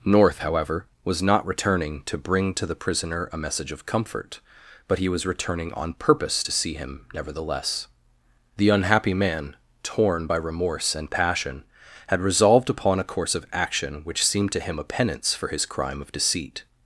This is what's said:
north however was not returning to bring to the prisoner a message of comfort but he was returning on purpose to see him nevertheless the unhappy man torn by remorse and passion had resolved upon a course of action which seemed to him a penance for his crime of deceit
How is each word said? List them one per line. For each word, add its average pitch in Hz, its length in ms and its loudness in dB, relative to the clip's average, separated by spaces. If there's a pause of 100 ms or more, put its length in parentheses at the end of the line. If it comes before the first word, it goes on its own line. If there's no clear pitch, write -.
north 101 360 8
however 80 480 -2 (180)
was 87 160 0
not 101 240 4
returning 87 600 -2
to - 120 -4
bring 95 380 0
to - 100 -2
the 82 100 -4
prisoner 85 560 -4
a 82 60 -6
message 76 340 -6
of 73 140 -12
comfort - 540 -4 (480)
but 92 100 2
he 92 120 0
was 90 160 -2
returning 87 480 -4
on 82 200 -6
purpose - 500 2
to - 120 -6
see 85 200 -2
him 69 400 -10
nevertheless 76 760 -6 (720)
the 101 120 6
unhappy 104 440 4
man 82 440 -2 (260)
torn 87 440 0
by 82 120 0
remorse 82 580 -2
and 76 160 -8
passion 85 540 -2 (440)
had 90 120 0
resolved 104 480 6
upon 95 300 2
a 92 60 -2
course - 300 -4
of 78 180 -6
action 76 520 -4
which 82 200 -2
seemed 101 280 0
to 87 80 -2
him 80 180 -6
a 73 60 -8
penance - 500 -2
for - 140 -6
his - 180 -4
crime 69 340 -4
of - 120 -12
deceit - 520 -4 (220)